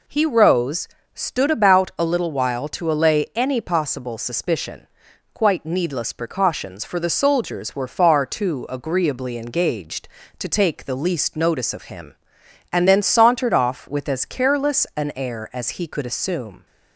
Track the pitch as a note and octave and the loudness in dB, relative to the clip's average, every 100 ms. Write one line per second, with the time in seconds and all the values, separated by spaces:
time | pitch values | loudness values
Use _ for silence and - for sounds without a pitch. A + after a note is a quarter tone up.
0 | _ D4 D#4 A3+ G3 B2+ B2 E3+ - _ | _ -2 2 6 6 6 2 -6 -10 _
1 | _ - - - C#4+ C#4 G3+ F#3+ F#3 - | _ -12 -4 0 2 4 6 6 4 -2
2 | E3 E3+ E3+ C#3 B2+ A#2+ C#3+ - E3 D3+ | 0 0 0 0 0 -2 -4 -4 -2 2
3 | D#3+ D3+ D3+ A3+ C4 C4 - E3+ D3 C#3 | 4 4 0 -2 0 -2 0 -2 0 -6
4 | B2 A2+ - - - D#3+ - C#2+ _ _ | -8 -8 -6 -6 -2 -2 -2 -12 _ _
5 | _ _ _ - A3 F#3+ D#3 F3+ E3+ C3 | _ _ _ 0 2 2 -2 -2 -2 -4
6 | A#2 - A#2+ - F#3+ D3+ F#2+ F#2+ - F3 | -6 -8 -8 0 0 0 -10 -10 -6 -4
7 | E3 - C#4 C#4 G3 G#2+ G#2+ - B2+ - | -2 0 2 0 -2 -8 -8 -6 -6 2
8 | F3 D3 C3 - G3 C#3 A#2 C3 D#3+ F3+ | 4 4 0 -2 -2 -2 -4 -8 -2 0
9 | E3 B2 B2+ A#2+ A#2 E3 F3 A2+ D#2+ - | 0 -2 -4 -6 -4 0 0 -2 -6 -12
10 | - - - _ F3 G#3 F#3+ - - C3 | -12 -20 -20 _ -4 2 0 0 -6 -2
11 | E3+ F3 - D#3 E3 C#3+ A#2 G2 - F#2+ | 0 -2 -4 0 0 0 -4 -8 -12 -12
12 | D#2 - _ _ _ _ _ F3+ F3+ G3 | -12 -20 _ _ _ _ _ 2 4 4
13 | G3 - A3+ B3 B3 E3 B2 C3 - C#3+ | 4 6 4 4 0 2 2 -2 -6 -6
14 | C#3+ C3 - - B3+ C#4+ D4 C#4+ - - | -2 -4 -4 -2 0 0 0 -2 -4 -4
15 | D3 - B2+ A#2 - B2+ B2 - E3 - | -4 -4 -6 -6 -8 -8 -8 -6 -6 -4
16 | B2 - - E3 A2 F2+ _ _ _ | -6 -6 -4 -4 -6 -14 _ _ _